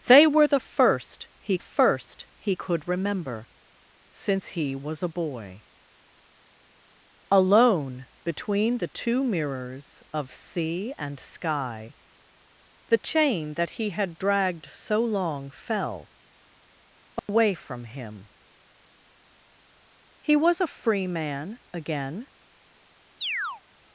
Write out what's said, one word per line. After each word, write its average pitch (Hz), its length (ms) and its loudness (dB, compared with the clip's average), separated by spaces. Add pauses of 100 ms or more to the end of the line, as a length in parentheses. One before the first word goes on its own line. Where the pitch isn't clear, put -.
They 277 200 10
were 302 220 6
the 285 120 2
first - 680 2 (120)
he 190 200 0
first - 680 0 (120)
he 196 180 -2
could 170 340 -2
remember 180 600 -4 (640)
since - 360 -2
he 143 260 -2
was 147 280 -6
a 175 60 -2
boy. 120 540 -6 (1700)
Alone 185 760 4 (180)
between 214 540 -2
the - 80 -2
two 247 360 -2
mirrors 143 880 -4
of 143 220 -6
sea 175 640 -4
and 143 220 -8
sky, 123 760 -6 (920)
the 226 100 4
chain 190 580 0
that - 160 -2
he 214 200 -4
had 170 260 -4
dragged 190 500 0
so - 380 -2
long 165 460 -2
fell: 123 580 -4 (1040)
away 214 380 0
from 123 320 -10
him. 107 420 -12 (1900)
He 302 160 2
was 330 260 2
a 349 120 0
free 196 340 -2
man 160 520 -4 (160)
again. 151 520 -6 (1700)